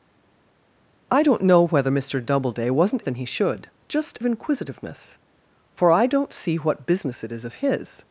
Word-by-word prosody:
I 280 +4 +5
don't 265 -10 +3
know 180 -2 +7
whether 140 -5 +2
Mister 135 0 -1
Doubleday 125 -2 -1
wasn't 180 - +1
than 135 - -4
he 125 +1 -7
should, 125 - -2 0.2
just 305 +2 -3
of 245 - -8
inquisitiveness, 245 +4 -5 0.6
for 175 -2 +5
I 220 +9 +5
don't 280 +1 -1
see 165 -4 -3
what 155 -4 -2
business 160 -10 -2
it 115 - -8
is 115 0 -9
of 120 - -10
his. 275 -2 -3
165 Hz, 170 wpm, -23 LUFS, -, 0.6 s, know